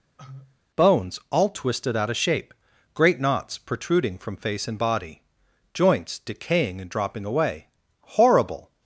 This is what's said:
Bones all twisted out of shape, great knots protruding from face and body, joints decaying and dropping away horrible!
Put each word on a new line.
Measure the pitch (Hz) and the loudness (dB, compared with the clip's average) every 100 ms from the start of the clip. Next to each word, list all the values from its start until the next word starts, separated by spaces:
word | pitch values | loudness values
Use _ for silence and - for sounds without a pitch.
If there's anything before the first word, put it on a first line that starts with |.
| _ _ 135 135 - _ _ | _ _ -20 -18 -20 _ _
Bones | - 185 156 92 - _ | 4 4 4 0 -12 _
all | 147 202 | 0 0
twisted | - 127 - 131 | 0 -4 -2 -2
out | 110 107 | -2 -2
of | 117 | -2
shape, | - 139 - _ _ _ _ | -2 -2 -6 _ _ _ _
great | - 165 127 | 2 2 4
knots | 139 123 - - | -2 -2 -4 -16
protruding | - 120 - 175 120 90 | -8 -10 0 0 0 -6
from | - 87 | -10 -6
face | 110 104 - | -4 -4 -6
and | 107 | -4
body, | 117 110 80 - _ _ _ _ _ | -2 -2 -6 -18 _ _ _ _ _
joints | - 185 143 - - | 2 4 4 -2 -12
decaying | - 107 - 175 117 92 | -10 -12 -2 0 0 -6
and | 92 | -6
dropping | 117 98 113 101 | -4 -4 -4 -4
away | 135 147 80 _ _ _ _ _ - | -2 -2 -4 _ _ _ _ _ 4
horrible! | 247 185 107 73 - _ | 6 6 2 -6 -14 _